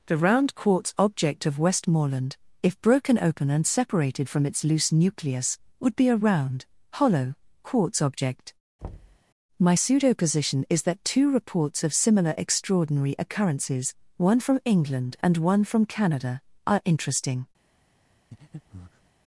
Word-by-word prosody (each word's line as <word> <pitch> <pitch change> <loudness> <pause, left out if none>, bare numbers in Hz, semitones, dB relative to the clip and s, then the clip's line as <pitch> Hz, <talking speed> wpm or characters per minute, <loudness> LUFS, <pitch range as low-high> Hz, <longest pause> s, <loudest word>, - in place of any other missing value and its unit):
The 165 - 0
round 245 - +3
quartz 195 -4 0
object 190 -8 0
of 150 -2 -2
Westmoreland, 155 -7 0 0.3
if 185 +1 0
broken 255 +1 +4
open 155 -5 -1
and 155 +2 +1
separated 160 - 0
from 145 +1 -1
its 145 - -3
loose 155 +1 +2
nucleus, 160 -6 0 0.2
would 255 -3 -1
be 260 0 +3
a 240 -2 +3
round, 145 -12 0 0.3
hollow, 150 - +1 0.3
quartz 235 -5 -1
object. 135 -3 -4 1.1
My 175 -2 +5
pseudo 260 +7 +3
position 150 -6 0
is 170 -2 +1
that 180 +2 -3
two 280 +2 +2
reports 170 - -2
of 155 -3 -1
similar 190 -8 +4
extraordinary 145 -7 0
occurrences, 150 -7 -3 0.2
one 195 +7 +3
from 265 +2 +1
England 140 - 0
and 175 -1 +2
one 190 +5 +2
from 220 +1 +1
Canada 140 -12 -3 0.3
are 200 -2 +2
interesting. 135 -6 -1
170 Hz, 130 wpm, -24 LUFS, 140-210 Hz, 1.1 s, My